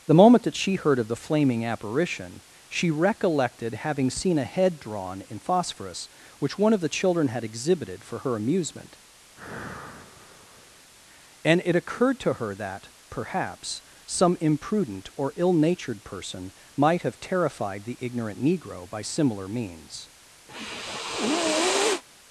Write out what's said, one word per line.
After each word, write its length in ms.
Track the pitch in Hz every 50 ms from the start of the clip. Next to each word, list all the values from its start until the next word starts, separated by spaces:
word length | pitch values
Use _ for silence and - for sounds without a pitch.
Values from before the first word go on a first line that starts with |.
| -
The 60 | - 151
moment 280 | 165 202 233 247 220 -
that 120 | 170 -
she 200 | - - 196 190
heard 220 | 175 - 156 139
of 100 | 123 113
the 80 | 107 117
flaming 480 | - - - 156 151 147 131 120 113 113
apparition, 800 | 117 113 - - 104 113 147 175 - - - 95 87 92 110 - - - - -
she 220 | - - - - 170
recollected 840 | 151 147 170 196 220 - - 185 160 143 127 120 - - 117 113 107
having 340 | 104 - 156 143 143 131 127
seen 300 | - - - 190 170 147
a 60 | 127
head 340 | - - 185 190 185 170 143
drawn 420 | - 113 107 104 92 90 95 95 98
in 100 | - 110
phosphorus, 720 | 104 - - 180 180 175 - - - 98 92 82 - - - - - - - - -
which 180 | 147 139 -
one 160 | - 202 220 226
of 80 | 196
the 80 | 170 143
children 380 | - - - 185 175 170 151
had 160 | 131 117 123 117
exhibited 600 | 110 110 117 123 156 185 156 123 95 90 92 -
for 160 | - 117 120
her 160 | - 139 120
amusement, 640 | 107 107 120 170 190 160 - - 110 - - - - - - - - - - - - - - - - - - - - - - - - - - - - - - - - - - - - - - - - - - - - - - - - - - - - -
and 180 | 151 165 180 -
it 100 | 180 165
occurred 440 | 175 - - - - 240 262 262 -
to 160 | - 175 123
her 180 | - 123 104 98
that, 340 | 98 107 95 95 101 - - - - - -
perhaps, 720 | - 123 107 - - 185 139 98 85 - - - - - - - - - -
some 320 | - - - 190 175 180 -
imprudent 680 | 165 156 151 143 - - 214 214 185 120 98 95 - - -
or 160 | - 139 135 -
ill 180 | - 175 185 180
natured 500 | 160 151 165 180 - - - 117 101 -
person 500 | - 104 92 - - - 92 92 95 - - - - -
might 240 | - 143 156 175 175
have 180 | - 135 - -
terrified 680 | - - 190 180 170 135 - - 113 101 95 101 101
the 120 | 117 123 -
ignorant 420 | 127 120 123 120 113 107 95 -
negro 460 | 117 147 185 170 - 104 92 92 90
by 140 | - - 107
similar 460 | 104 - - - 156 131 107 98 95
means. 640 | 95 107 123 113 92 85 80 78 - - - - - - - - - - - - - - - 220 - - - - - - - - - - - 247 226 302 339 330 320 311 320 339 370 381 392 403 440 392 - - - - - - -